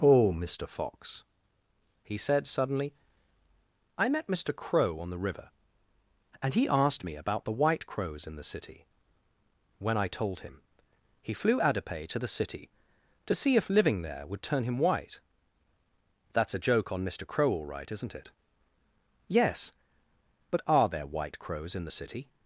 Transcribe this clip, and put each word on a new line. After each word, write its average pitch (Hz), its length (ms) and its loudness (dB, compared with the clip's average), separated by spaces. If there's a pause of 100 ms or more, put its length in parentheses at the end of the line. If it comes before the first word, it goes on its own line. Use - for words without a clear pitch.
"Oh, 127 280 10
Mister 85 340 -4
Fox," - 600 -10 (760)
he 104 140 -6
said 143 300 2
suddenly, 139 480 -2 (1040)
"I 214 100 4
met 302 200 -2
Mister 180 220 0
Crow 107 480 0
on 87 120 -6
the 90 140 -4
river, - 260 -4 (920)
and 135 140 -2
he 247 120 4
asked 139 380 2
me 78 140 -6
about 104 260 -4
the 110 160 -4
white 156 260 2
crows 78 400 -6
in 78 120 -10
the 73 120 -8
city. - 380 -12 (920)
When 101 200 0
I 101 100 2
told 95 320 -4
him, - 240 -16 (580)
he - 120 -6
flew 233 260 2
adipe 98 480 0
to - 120 -4
the 120 100 -4
city - 400 -4 (560)
to 202 100 0
see 262 220 4
if - 120 0
living 165 340 2
there 73 220 -8
would 92 160 -6
turn 135 220 0
him 123 160 -2
white. 147 400 0 (1120)
That's 113 240 0
a 90 100 -4
joke 113 280 2
on 92 100 -2
Mister - 220 -4
Crow 147 260 0
all 80 140 -2
right, 71 260 -10
isn't 110 240 -8
it?" - 160 -14 (960)
"Yes 185 460 2 (760)
but 175 160 0
are 139 220 6
there 80 180 -4
white 76 340 -6
crows 80 360 -6
in 90 80 -4
the 80 80 -6
city?" - 400 -8 (160)